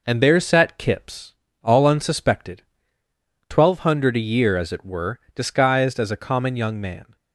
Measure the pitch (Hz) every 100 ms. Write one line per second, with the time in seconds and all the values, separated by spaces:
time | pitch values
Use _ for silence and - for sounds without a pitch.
0 | - 120 135 175 - 165 165 - - 95
1 | - - - _ _ _ 113 123 147 151
2 | - 156 - 107 - 92 _ _ _ _
3 | _ _ _ _ _ - 165 180 165 151
4 | 135 117 110 117 113 92 85 87 95 90
5 | 87 123 _ - - - 131 131 131 -
6 | 107 107 - 131 131 127 110 107 98 82
7 | - _ _